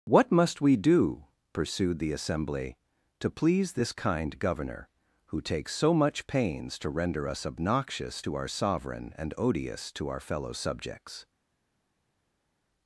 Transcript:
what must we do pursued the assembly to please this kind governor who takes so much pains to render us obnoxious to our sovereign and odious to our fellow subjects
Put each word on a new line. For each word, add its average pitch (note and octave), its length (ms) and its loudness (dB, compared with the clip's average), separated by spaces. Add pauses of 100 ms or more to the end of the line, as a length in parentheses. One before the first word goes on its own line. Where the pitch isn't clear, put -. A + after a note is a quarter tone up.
what E3+ 260 6
must E3+ 300 4
we C#3 160 8
do G2 480 4 (280)
pursued E2+ 460 0
the D#2 120 0
assembly C#2+ 640 -2 (440)
to G#2+ 100 0
please F3 440 2
this A#2 200 -2
kind D#2+ 460 -2
governor D2 500 -2 (380)
who D#2 140 -4
takes - 340 -4
so D3+ 180 4
much D3 320 2
pains D2 540 -2
to E2+ 100 -4
render D2+ 380 0
us C#2 200 -6
obnoxious E2 760 -2
to D2+ 160 -4
our C2+ 140 -4
sovereign C2+ 680 -4
and D#2 200 -4
odious D2+ 560 -2
to D2 160 -6
our C2+ 100 -4
fellow C2+ 320 -6
subjects - 760 -8 (1600)